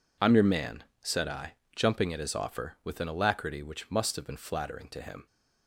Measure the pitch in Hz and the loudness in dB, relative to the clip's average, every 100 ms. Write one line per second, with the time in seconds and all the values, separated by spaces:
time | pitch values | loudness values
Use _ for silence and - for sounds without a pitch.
0 | _ _ 104 117 101 87 62 55 - _ | _ _ 8 8 8 4 -2 -8 -16 _
1 | - - 76 - 69 _ _ - 113 110 | -4 -2 -2 -6 -10 _ _ 0 2 2
2 | 92 78 76 - 50 - 64 - 95 - | -2 0 -4 -4 -4 -6 -10 -8 -10 -6
3 | 82 82 104 - 80 71 73 78 - 101 | -6 2 0 0 -6 -6 -8 -10 -2 0
4 | 110 - 71 73 - 80 73 - 71 - | 0 -4 -10 -12 -6 -4 -4 -8 -12 -12
5 | - 50 - _ _ _ | -12 -14 -16 _ _ _